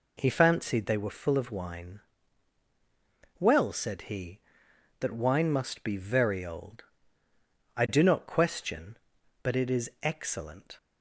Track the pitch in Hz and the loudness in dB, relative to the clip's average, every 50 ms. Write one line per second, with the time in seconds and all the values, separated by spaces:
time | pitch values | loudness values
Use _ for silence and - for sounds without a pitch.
0 | _ _ _ - - 131 - - 135 135 - - - - - 113 101 - 110 104 | _ _ _ -2 -2 -2 4 6 6 6 6 2 -2 -2 -2 -2 0 0 -2 -2
1 | 101 104 - - - 151 139 139 120 120 113 95 90 87 87 85 87 87 95 104 | -2 -6 -8 -4 -2 0 0 0 -2 -4 -8 -8 -6 -8 -10 -10 -12 -12 -16 -16
2 | _ _ _ _ _ _ _ _ _ _ _ _ _ _ _ _ _ _ _ _ | _ _ _ _ _ _ _ _ _ _ _ _ _ _ _ _ _ _ _ _
3 | _ _ _ _ - _ _ _ 175 214 285 294 156 104 - - - 117 101 - | _ _ _ _ -20 _ _ _ 4 4 6 6 4 2 -4 -6 -6 -6 -6 -8
4 | - - 107 98 90 85 92 _ _ _ _ _ _ _ _ _ _ _ _ _ | -8 -8 -6 -6 -6 -10 -12 _ _ _ _ _ _ _ _ _ _ _ _ _
5 | 131 127 107 117 117 127 131 151 165 160 147 135 127 - - - _ 110 101 98 | -6 -4 -4 0 0 2 2 2 2 2 0 0 -2 -4 -10 -8 _ -4 -4 -4
6 | 92 101 117 131 123 107 98 92 90 87 82 80 85 92 107 - - _ _ _ | -4 0 2 4 4 4 0 -2 -4 -8 -8 -10 -12 -14 -18 -20 -20 _ _ _
7 | _ _ _ _ _ _ _ _ _ _ _ _ _ _ _ 120 120 110 107 139 | _ _ _ _ _ _ _ _ _ _ _ _ _ _ _ 0 0 2 4 6
8 | 175 185 160 - - - - - 170 165 - - - - - 78 82 95 113 _ | 6 6 4 4 0 -2 2 2 2 2 0 -8 -8 -8 -8 -8 -12 -16 -18 _
9 | _ _ _ _ _ _ _ _ _ 127 120 131 127 120 127 123 117 - _ _ | _ _ _ _ _ _ _ _ _ -2 0 0 0 0 0 -2 -2 -6 _ _
10 | - 151 170 _ - - - - 76 78 76 98 _ _ - _ _ _ _ _ | -6 -6 -4 _ -8 -8 -8 -8 -8 -10 -14 -16 _ _ -20 _ _ _ _ _